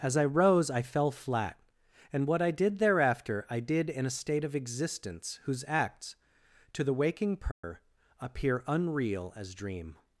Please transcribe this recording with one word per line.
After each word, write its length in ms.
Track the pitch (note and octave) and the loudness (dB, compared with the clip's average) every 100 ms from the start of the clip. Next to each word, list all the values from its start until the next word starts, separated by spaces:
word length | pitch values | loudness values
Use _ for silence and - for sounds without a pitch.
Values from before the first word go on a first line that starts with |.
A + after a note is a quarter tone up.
As 160 | C3+ C#3+ | 2 2
I 80 | |
rose, 460 | D3 D3 F#3+ F3+ D3 | 4 6 6 6 4
I 100 | B2 | 0
fell 300 | B2+ D3+ D3 | 0 2 0
flat: 480 | B2+ - A#2+ G2 - _ _ _ _ - | 0 -2 -2 -2 -8 _ _ _ _ -6
and 140 | C#3 | -2
what 160 | C#3 E3 | 0 2
I 80 | F3 | 2
did 300 | E3 G3+ G3+ | 2 0 4
thereafter 680 | G#3+ F#3 C3+ A#2+ - G#2 - | 4 6 4 2 -2 -4 -2
I 80 | A#2+ | -4
did 280 | A#2+ D#3 E3 | 0 0 0
in 200 | C3+ C3 | -2 -4
a 100 | B2+ | -4
state 260 | - D3+ | -2 -2
of 120 | D3+ | -2
existence 840 | C#3+ A#2+ A#2+ D#3+ - G2 E2+ - - | -4 -4 -4 -4 -4 -10 -10 -10 -8
whose 200 | - B2+ C#3 | -6 -6 -2
acts, 480 | D#3 A2 - - - _ _ _ _ _ | 0 0 -4 -16 -16 _ _ _ _ _
to 100 | - | -2
the 100 | C#3 | 0
waking 440 | C3 D3+ E3 G#3 G3 | 2 0 0 -2 -2
purr, 400 | - - E2+ E2+ _ _ _ _ | -4 -6 -12 -14 _ _ _ _
appear 440 | B2+ - C#3 B2 | -10 -2 0 0
unreal 680 | C3+ D#3 F3 D3 A#2 F#2+ F2+ | 0 0 0 0 0 -2 -6
as 180 | A2 F#2+ | -10 -14
dream. 440 | F#2+ G2+ F#2 E2 D#2 _ _ | -10 -8 -8 -10 -14 _ _